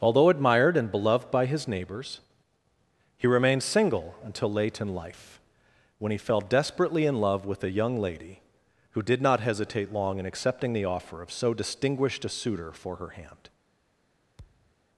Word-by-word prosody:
Although 135 Hz, +9 st, +7 dB
admired 140 Hz, 0 st, +5 dB
and 115 Hz, -7 st, +1 dB
beloved 110 Hz, +5 st, +1 dB
by 125 Hz, -1 st, +3 dB
his 145 Hz, +1 st, -3 dB
neighbors, 90 Hz, -1 st, -7 dB, 1.0 s
he 125 Hz, -, +1 dB
remained 130 Hz, +2 st, +5 dB
single 200 Hz, -, +1 dB
until 105 Hz, -1 st, -4 dB
late 105 Hz, +1 st, -2 dB
in 100 Hz, -4 st, -4 dB
life, 90 Hz, -1 st, -13 dB, 0.6 s
when 105 Hz, 0 st, -4 dB
he 105 Hz, -, -2 dB
fell 105 Hz, +1 st, 0 dB
desperately 155 Hz, -, +1 dB
in 135 Hz, -6 st, +1 dB
love 100 Hz, -1 st, +1 dB
with 100 Hz, 0 st, -6 dB
a 95 Hz, -, -1 dB
young 110 Hz, +4 st, -1 dB
lady, 90 Hz, -1 st, -7 dB, 0.5 s
who 110 Hz, -, -3 dB
did 125 Hz, +4 st, +1 dB
not 130 Hz, -4 st, +4 dB
hesitate 105 Hz, -2 st, -3 dB
long 95 Hz, -2 st, -2 dB
in 95 Hz, -, -6 dB
accepting 125 Hz, +6 st, -2 dB
the 105 Hz, -4 st, -1 dB
offer 90 Hz, -2 st, -6 dB
of 90 Hz, -, -15 dB
so 120 Hz, -2 st, -1 dB
distinguished 135 Hz, +5 st, -2 dB
a -, -, -4 dB
suitor 90 Hz, -9 st, -5 dB
for 85 Hz, +3 st, -10 dB
her 85 Hz, -2 st, -12 dB
hand. -, -, -20 dB
110 Hz, 165 wpm, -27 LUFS, 100-130 Hz, 1.0 s, Although